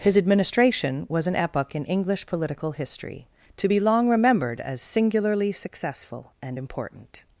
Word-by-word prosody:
His 200 Hz, -1 st, +5 dB
administration 200 Hz, -, +3 dB
was 165 Hz, +2 st, -1 dB
an 180 Hz, -, 0 dB
epoch 145 Hz, -4 st, -2 dB
in 150 Hz, -2 st, -4 dB
English 195 Hz, +3 st, -2 dB
political 155 Hz, -2 st, -4 dB
history, 145 Hz, -3 st, -7 dB, 0.3 s
to 195 Hz, -, +1 dB
be 205 Hz, +1 st, +2 dB
long 225 Hz, +3 st, +3 dB
remembered 225 Hz, -, +3 dB
as 130 Hz, -2 st, -7 dB
singularly 210 Hz, -1 st, +1 dB
successful 195 Hz, -, -5 dB
and 130 Hz, -2 st, -9 dB
important. 130 Hz, 0 st, -11 dB
190 Hz, 145 wpm, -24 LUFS, 145-210 Hz, 0.3 s, His